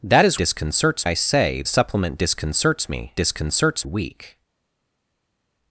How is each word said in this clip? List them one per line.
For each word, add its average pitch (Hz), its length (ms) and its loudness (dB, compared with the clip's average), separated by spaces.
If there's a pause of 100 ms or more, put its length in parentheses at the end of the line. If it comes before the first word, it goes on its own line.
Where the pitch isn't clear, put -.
That 120 220 6
is 196 160 2
disconcerts 85 720 0
I 85 100 0
say 73 520 0
Supplement 87 500 0
disconcerts - 720 0
me 60 280 -8
disconcerts - 720 0
week. - 540 -8 (1300)